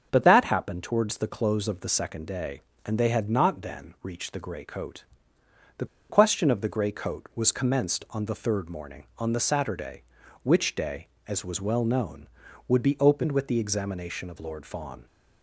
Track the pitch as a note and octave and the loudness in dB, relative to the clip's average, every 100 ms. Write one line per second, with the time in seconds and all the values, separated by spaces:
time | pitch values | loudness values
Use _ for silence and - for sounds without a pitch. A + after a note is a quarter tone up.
0 | _ B2+ F3 A3 - F#2+ - F2+ - A#2 | _ 6 8 8 6 -2 -2 -8 -2 0
1 | G#2+ - G#2+ - A2 G#2+ G#2 F#2 G#2 - | 0 -2 -6 0 0 2 0 -4 -4 -2
2 | F2 E2 D#2+ F#2 D#2+ C#2 _ _ - G#2+ | -4 -6 -8 -6 -6 -8 _ _ -4 2
3 | A#2 A#2 G#2 A#2 F3 G2+ F#2 D2 D2 - | 2 2 2 4 2 2 -10 -10 -14 -12
4 | F#2+ F2 - F#2 F2+ D#2 - F#2+ D2+ - | -10 -8 -8 -8 -8 -10 -8 -8 -8 -10
5 | _ _ _ _ _ _ _ - B2+ _ | _ _ _ _ _ _ _ -8 -8 _
6 | _ - G#3+ - D#3 A2+ G#2+ A2 G#2 G#2 | _ 6 6 4 2 2 0 0 -2 -2
7 | F#2+ D#2+ - - A2+ - B2+ C3 F2+ - | -6 -6 -8 -2 -2 0 0 0 -2 -6
8 | - A2 G#2 G#2+ A#2+ G#2 E2+ E2 D2 C2+ | -6 -6 -4 -2 0 0 -2 -10 -10 -14
9 | - - A2+ A#2 - D3 C3+ F2 C#2 B1+ | -20 -4 -2 0 0 0 0 -4 -8 -12
10 | _ _ - - B2 F3 - - D2+ C#2+ | _ _ -20 -6 2 2 2 -2 -4 -6
11 | - _ - G2+ F2+ F2+ G2+ A#2+ A#2 B2+ | -12 _ -6 -6 -4 -4 0 0 2 0
12 | F2+ D2 D2+ - - - - B2 C#3 C#3+ | -2 -8 -18 -20 -20 -20 0 2 2 4
13 | C#3+ D3 D#3 C#3 C3 A#2 G#2 G2+ G2 F2+ | 4 4 0 -2 0 -2 0 -2 -2 -6
14 | F2 - F2+ E2 D#2+ D#2 - E2+ D2+ C2 | -6 -8 -10 -10 -10 -10 -8 -8 -8 -12
15 | - _ _ _ | -18 _ _ _